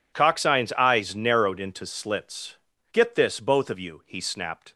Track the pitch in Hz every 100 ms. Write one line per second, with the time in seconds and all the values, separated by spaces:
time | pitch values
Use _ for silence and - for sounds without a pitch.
0 | _ - 151 160 160 135 117 - 127 120
1 | 92 101 117 117 101 92 98 92 95 -
2 | 107 101 - - - - _ _ _ 220
3 | 233 196 113 - 113 139 131 95 90 76
4 | _ 95 - 104 85 80 -